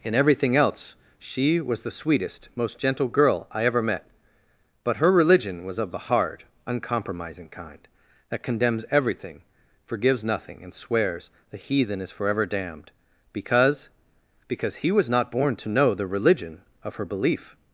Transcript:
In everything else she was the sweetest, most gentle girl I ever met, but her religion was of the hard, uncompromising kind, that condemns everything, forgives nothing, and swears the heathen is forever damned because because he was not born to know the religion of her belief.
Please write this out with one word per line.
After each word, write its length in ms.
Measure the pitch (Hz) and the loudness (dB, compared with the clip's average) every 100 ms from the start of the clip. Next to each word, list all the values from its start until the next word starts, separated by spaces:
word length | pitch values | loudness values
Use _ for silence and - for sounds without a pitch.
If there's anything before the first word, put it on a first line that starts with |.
In 120 | 117 | 0
everything 400 | 113 143 139 127 | 2 4 4 4
else 400 | 131 120 - - - _ _ | 4 2 0 -18 -20 _ _
she 420 | - - 135 170 | -10 -2 0 0
was 220 | 131 117 | -2 -4
the 80 | - | -4
sweetest, 580 | - 156 139 90 - - - | -6 0 0 0 -8 -12 -4
most 220 | 117 - | -4 -2
gentle 300 | 135 131 131 | -2 0 0
girl 400 | 139 143 90 - | 4 2 2 -4
I 140 | 110 120 | -2 0
ever 160 | 120 | 0
met, 260 | 113 90 _ _ _ _ _ _ _ _ 120 | 0 -4 _ _ _ _ _ _ _ _ -4
but 100 | 107 | 2
her 160 | 165 | 4
religion 540 | 185 160 180 107 87 92 | 6 6 4 2 -8 -6
was 120 | 92 | -4
of 140 | 98 | -4
the 160 | 90 - | -6 0
hard, 380 | 120 85 - - _ - | 0 0 -6 -20 _ -8
uncompromising 840 | 120 - 120 101 87 85 80 80 | -8 -4 -4 -4 -8 -8 -12 -16
kind, 360 | - 80 71 _ _ _ _ _ | -16 -16 -18 _ _ _ _ _
that 140 | 117 | -8
condemns 420 | - 113 120 113 - | -4 0 0 0 0
everything, 520 | 143 123 98 90 73 _ _ _ _ _ | 0 2 -4 -10 -14 _ _ _ _ _
forgives 380 | 107 123 127 | 0 0 2
nothing, 400 | 110 104 - - | -2 -4 -6 -16
and 100 | 92 | -16
swears 560 | - - 113 101 85 - _ _ | -16 -2 0 0 -4 -12 _ _
the 60 | 107 | -18
heathen 420 | - 139 110 98 | -2 0 0 -2
is 120 | 92 | -6
forever 340 | - 101 104 98 | -4 -2 0 0
damned 460 | 98 92 78 - _ _ _ _ | -2 -4 -10 -18 _ _ _ _
because 560 | 104 - 123 135 147 - _ _ _ _ _ _ | -10 2 4 4 2 -10 _ _ _ _ _ _
because 300 | 120 110 - | -4 -4 -2
he 120 | 165 | 0
was 200 | 208 127 | 2 2
not 200 | 123 117 | 0 0
born 260 | 120 143 117 | 0 0 -2
to 120 | 110 | -2
know 240 | 110 139 | 2 2
the 140 | 95 98 | 2 -2
religion 540 | 98 120 165 82 78 _ _ | 2 4 2 -2 -14 _ _
of 140 | 101 - | -10 -8
her 100 | 90 | -6
belief. 500 | 98 135 139 - _ _ | 0 0 -2 -8 _ _